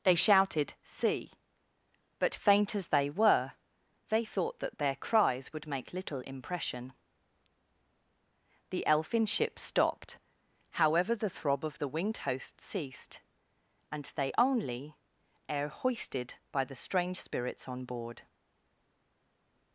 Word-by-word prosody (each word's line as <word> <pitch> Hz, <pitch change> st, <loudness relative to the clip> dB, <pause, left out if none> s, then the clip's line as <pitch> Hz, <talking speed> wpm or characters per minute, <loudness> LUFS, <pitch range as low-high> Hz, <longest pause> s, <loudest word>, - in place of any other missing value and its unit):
They 185 Hz, -2 st, +6 dB
shouted; 190 Hz, -5 st, +5 dB
see -, -, 0 dB, 0.9 s
but, -, -, +2 dB
faint 205 Hz, +1 st, +4 dB
as 195 Hz, -4 st, -2 dB
they 145 Hz, -1 st, +3 dB
were, 215 Hz, +9 st, +4 dB, 0.6 s
they 220 Hz, +1 st, +3 dB
thought 195 Hz, -5 st, -3 dB
that -, -, -5 dB
their 140 Hz, -3 st, +1 dB
cries 135 Hz, -, +2 dB
would 155 Hz, 0 st, -7 dB
make 140 Hz, -4 st, -5 dB
little 180 Hz, -6 st, -5 dB
impression. 130 Hz, -2 st, -5 dB, 1.8 s
The -, -, -3 dB
elfin 160 Hz, +9 st, +3 dB
ship -, -, +1 dB
stopped, -, -, +1 dB, 0.5 s
however; 170 Hz, +7 st, +3 dB
the 215 Hz, -3 st, -2 dB
throb 140 Hz, -2 st, -1 dB
of 155 Hz, -1 st, -6 dB
the 145 Hz, -, -1 dB
winged 175 Hz, +10 st, -2 dB
host 130 Hz, +1 st, -4 dB
ceased; 145 Hz, -10 st, -4 dB, 0.7 s
and 150 Hz, -1 st, -5 dB
they 140 Hz, -3 st, 0 dB
only 155 Hz, -, +1 dB, 0.5 s
ere 145 Hz, 0 st, -1 dB
hoisted 150 Hz, -, -2 dB, 0.2 s
by 135 Hz, -, +1 dB
the 135 Hz, +1 st, -10 dB
strange 180 Hz, +6 st, 0 dB
spirits 125 Hz, +1 st, -3 dB
on 130 Hz, 0 st, -6 dB
board. 120 Hz, -2 st, -7 dB
155 Hz, 120 wpm, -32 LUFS, 135-195 Hz, 1.8 s, They